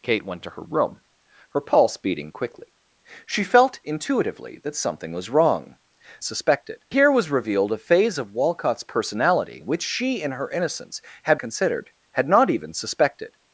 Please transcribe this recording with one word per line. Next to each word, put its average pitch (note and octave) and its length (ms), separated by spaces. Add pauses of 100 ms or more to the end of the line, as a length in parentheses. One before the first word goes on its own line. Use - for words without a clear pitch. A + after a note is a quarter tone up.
Kate A2+ 220
went F2+ 180
to E2+ 80
her F2+ 120
room, - 380 (500)
her C#3+ 100
pulse - 360
beating D2+ 340
quickly. - 420 (520)
She - 180
felt B3+ 400
intuitively D3+ 800
that D3 120
something E2 360
was F#2 180
wrong; B2 460 (440)
suspected - 680
here C#4 240
was G#3+ 180
revealed G#2+ 400
a G#2+ 80
phase F3+ 400
of G#2+ 140
Walcott's C3+ 500
personality A2 840
which D3 200
she B3+ 360
in D3 120
her C3 180
innocence - 500 (220)
had D#3 180
considered, A#2 540 (220)
had C3 140
not G#3 220
even E2 240
suspected. - 640 (160)